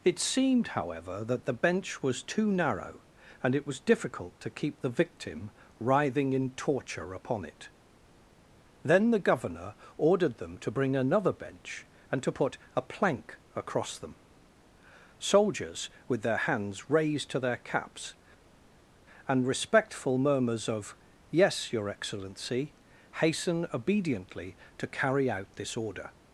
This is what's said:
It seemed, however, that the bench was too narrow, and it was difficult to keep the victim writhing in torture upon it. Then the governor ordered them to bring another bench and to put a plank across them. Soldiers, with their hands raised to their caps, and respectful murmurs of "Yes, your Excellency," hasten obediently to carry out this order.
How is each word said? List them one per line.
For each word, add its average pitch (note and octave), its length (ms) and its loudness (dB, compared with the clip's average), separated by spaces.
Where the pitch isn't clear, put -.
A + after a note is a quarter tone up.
It E3+ 140 4
seemed, C4 520 2
however, F2 540 -4
that A#2 220 -2
the C3+ 80 0
bench F3+ 480 0
was C3 220 0
too G#3+ 280 0
narrow, D3 520 0
and B2+ 100 4
it D3 140 -2
was C#3 120 -8
difficult - 600 0
to - 100 -8
keep - 320 -6
the C3+ 80 -2
victim G#2+ 640 -4
writhing C3+ 540 2
in C3 200 0
torture F#2+ 600 -4
upon F#2+ 320 -4
it. - 240 -18
Then F#3+ 300 6
the A3 80 4
governor A2+ 560 -2
ordered E3+ 400 4
them E2+ 220 -10
to - 120 -4
bring C3+ 260 0
another C#3+ 380 2
bench - 560 -12
and C3+ 100 0
to E3 100 -2
put - 280 -2
a B2+ 60 2
plank - 580 -2
across - 420 -4
them. D#2 200 -14
Soldiers, D3 720 2
with A2+ 160 0
their A2+ 260 0
hands G2+ 400 -4
raised D3+ 420 2
to C#3+ 80 0
their B2 180 0
caps, - 580 -6
and C3 180 2
respectful C3+ 720 2
murmurs B2+ 500 2
of A2 300 -4
"Yes, D#3+ 420 2
your G#2 180 -2
Excellency," G2+ 840 -6
hasten E3+ 500 0
obediently B2 840 -2
to - 80 -6
carry C3+ 420 0
out G2 240 -6
this - 240 -8
order. F#2+ 360 -8